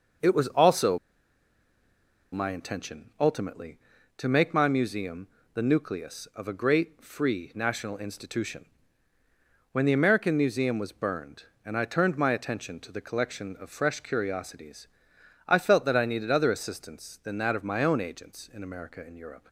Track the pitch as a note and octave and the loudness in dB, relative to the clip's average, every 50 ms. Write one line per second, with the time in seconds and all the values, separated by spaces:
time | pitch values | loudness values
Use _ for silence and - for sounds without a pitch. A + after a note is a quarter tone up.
0 | _ _ _ _ - F3 F#3 D#3 C3+ B2+ - C#3 D#3 F#3 E3+ - - G#2 F2+ F2 | _ _ _ _ 2 4 4 4 0 2 6 8 8 8 8 6 2 2 2 0
1 | _ _ _ _ _ _ _ _ _ _ _ _ _ _ _ _ _ _ _ _ | _ _ _ _ _ _ _ _ _ _ _ _ _ _ _ _ _ _ _ _
2 | _ _ _ _ _ _ - G2 G2 F#2+ F#2 F2 - - G#2 F2+ - - D#2 D#2 | _ _ _ _ _ _ -6 -4 -4 -4 -4 -6 -8 -8 -8 -8 -8 -12 -14 -14
3 | - - _ _ D3 D#3 D3+ - G2+ F2+ - E2+ F2 D#2+ D#2+ _ _ _ _ _ | -16 -20 _ _ 2 2 2 0 -6 -6 -8 -10 -14 -14 -14 _ _ _ _ _
4 | _ _ _ - - B2+ C3 D3 E3+ E3 - D#3 D3 C#3+ C#3 C3 B2+ G#2 G2 G#2 | _ _ _ -6 -2 2 4 4 4 4 4 2 4 4 4 2 0 0 -2 -6
5 | G2 F2+ E2 F2 F#2+ _ _ _ _ _ _ A2+ A2+ B2+ D3 D3+ C#3+ - G2+ E2+ | -6 -6 -8 -10 -14 _ _ _ _ _ _ -2 2 4 4 2 2 -2 -6 -6
6 | D#2+ D2+ - - - - _ - G2+ G#2+ G2+ F#2 A#2+ C3 D3 D#3+ E3 E3 - _ | -6 -12 -14 -14 -16 -14 _ -10 -8 -8 -6 -2 2 4 4 4 2 -2 -10 _
7 | - - - - D3 C3+ A2+ F#2 E2+ - - G#2 A2+ A#2 A2+ - - G#2+ G2+ G#2 | -20 -20 -6 -2 0 0 0 -2 -6 -10 -8 -2 -2 -2 -2 -2 -8 -8 -8 -8
8 | G#2 G2+ - - - - - A#2 G#2+ - - - - _ _ _ _ _ _ _ | -10 -12 -12 -14 -16 -6 -4 -4 -4 -4 -8 -14 -16 _ _ _ _ _ _ _
9 | _ _ _ _ _ _ _ _ _ _ _ _ _ _ _ C3 C3+ C#3+ C#3 C3+ | _ _ _ _ _ _ _ _ _ _ _ _ _ _ _ 2 4 4 4 4
10 | D3+ F#3+ A3 G#3+ - F3+ D#3+ D3 C#3+ C3+ A2+ C3 C3 B2+ A#2+ A2 G#2 F#2 - _ | 6 4 4 4 2 2 2 2 2 2 2 0 0 0 0 -2 -4 -6 -6 _
11 | - G2+ F#2 E2 C#2+ C#2+ C#2+ - - - _ _ _ G#2+ G#2+ A2+ A#2 A#2 - E3 | -2 -2 -2 -4 -8 -14 -20 -20 -20 -20 _ _ _ -6 -4 -4 -4 0 0 2
12 | F3+ F#3 D3+ C#3 D3 C3+ B2 A2 - - A#2 G2 - - F2 E2 - - G2 G#2 | 2 2 2 2 2 2 0 0 -2 -6 -6 -6 -6 -12 -12 -14 -14 -12 -12 -12
13 | - - - A#2 B2 - - - G#2 F#2+ F#2+ - F#2+ - - - C#3+ D3+ - - | -8 -4 -2 -2 -2 -4 -4 -10 -10 -10 -10 -12 -14 -16 -6 -2 -2 -2 -2 -4
14 | - - C3+ A#2+ G2+ G2 F#2+ F#2 - - - E2+ D#2+ D2+ D2 - - _ _ _ | -6 -4 -2 -2 -2 -2 -4 -6 -8 -10 -16 -16 -18 -18 -18 -20 -20 _ _ _
15 | _ _ _ _ - - _ _ _ - F3+ F3+ - - G3+ E3+ - C#3 B2 B2 | _ _ _ _ -20 -20 _ _ _ 2 2 2 6 6 6 6 6 4 4 4
16 | A#2 A#2 A#2 A2+ G#2+ A2 C3+ D3+ D3+ B2+ G2+ - - - F#2+ - - D#2+ D#2 D2 | 2 2 -2 -4 0 2 2 4 4 2 2 0 -4 -10 -10 -10 -12 -16 -16 -16
17 | - - - - _ G#2 G2+ G#2 A2 A2+ A2+ G#2 F#2+ G2+ G2+ A2 C3+ E3 D#3+ A#2+ | -16 -20 -20 -12 _ -8 -4 -2 0 0 0 0 -2 -4 -2 0 2 2 2 0
18 | F#2 E2+ - - - - - - - - - G#2+ G2 F#2 F2+ F2+ E2+ - - F#2 | -2 -6 -8 -14 -18 -18 -18 -18 -18 -16 -14 -12 -10 -10 -10 -10 -12 -12 -14 -16
19 | E2 E2 E2+ E2+ E2 D#2+ C2+ C2 _ - | -16 -14 -16 -14 -14 -14 -16 -16 _ -20